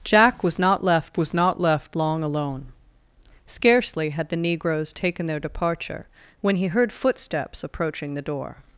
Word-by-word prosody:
Jack 225 +2 +6
was 175 -3 +1
not 190 +1 +3
left 170 -4 +1
was 165 -3 0
not 175 +1 +2
left 160 -2 +1
long 160 0 0
alone. 145 -3 -4 0.8
Scarcely 235 -11 +3
had 160 +1 -5
the 170 - -2
negroes 165 -2 -1
taken 175 -2 -2
their 155 -1 -3
departure 170 +2 -5 0.3
when 200 -2 +2
he 190 +1 0
heard 240 +7 +1
footsteps 260 -1 -2
approaching 155 -3 -5
the 145 - -5
door. 145 -1 -8
165 Hz, 155 wpm, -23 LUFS, 155-185 Hz, 0.8 s, Jack